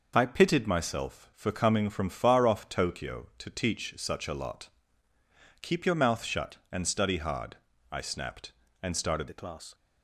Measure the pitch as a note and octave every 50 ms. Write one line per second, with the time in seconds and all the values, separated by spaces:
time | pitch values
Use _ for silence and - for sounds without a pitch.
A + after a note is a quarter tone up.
0 | _ _ - A#2+ B2 B2 - - F#3+ G3 - C#3 A2 G#2+ F2+ E2+ D#2+ - - C#2
1 | C2+ C#2 - - - - _ - - G#2+ G2+ - A#2 A2+ A2 G#2+ G#2 G#2 - -
2 | G2 F2+ - - - A#2+ B2+ B2+ B2 A#2 G#2+ - - _ - - F#2 F2 - -
3 | C#2+ C2 A#1+ A#1+ A#1+ - _ _ - - - - - A#2 F#2+ - - - - -
4 | - - D#2 D2+ - - D2+ C#2 C2 A#1+ - - - - _ _ _ _ _ _
5 | _ _ _ _ _ _ _ _ - - _ _ - - E3+ E3+ - F#3 F3 D#3+
6 | C#3 A#2+ A#2 - - - - E2 - - - - _ _ - F#2 F2 - - -
7 | G2+ F#2+ F#2+ E2 D#2 D#2 C#2+ B1 A1 G#1+ - - _ _ _ _ _ _ D2 C#2
8 | - - - D2 C2 A#1+ - - - - _ _ _ _ _ _ - F#2 E2+ -
9 | - F2+ D#2+ D#2 D2+ E2+ E2+ - - F2+ E2 D#2+ - - - _ _ _ _ _